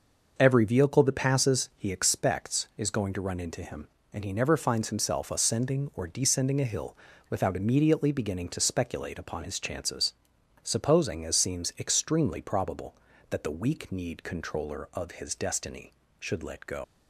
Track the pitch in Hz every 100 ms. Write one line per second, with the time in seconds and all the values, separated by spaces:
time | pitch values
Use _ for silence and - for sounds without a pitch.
0 | _ _ _ - 131 123 107 120 139 -
1 | 131 - 131 131 139 127 - _ 101 92
2 | - - 139 - - - - - 107 110
3 | 101 98 95 90 85 85 80 73 73 _
4 | _ - 98 98 131 160 - 113 107 104
5 | - 71 - 78 - 117 123 135 143 -
6 | 90 123 135 - 131 139 127 95 65 -
7 | - - _ 107 101 95 104 135 156 156
8 | 147 139 107 90 87 - - - 120 69
9 | 71 76 - 87 92 - - 69 - 64
10 | - _ _ _ _ _ - 117 - 170
11 | 127 80 80 - - 90 85 - - -
12 | - 160 123 76 - 98 90 - - _
13 | _ - _ 98 78 78 117 160 - 92
14 | 87 78 - 85 - - 76 69 - -
15 | 85 - 69 - 95 - - 65 - _
16 | _ _ - 92 76 69 - 71 64 _